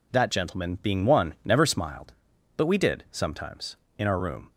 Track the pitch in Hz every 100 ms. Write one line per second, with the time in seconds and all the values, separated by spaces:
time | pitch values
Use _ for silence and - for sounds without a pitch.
0 | _ 127 110 101 90 92 87 90 104 95
1 | 101 143 82 - - 123 160 - 80 64
2 | - _ _ _ _ - 151 202 160 69
3 | - - 82 76 - - - - _ -
4 | 104 92 90 62 -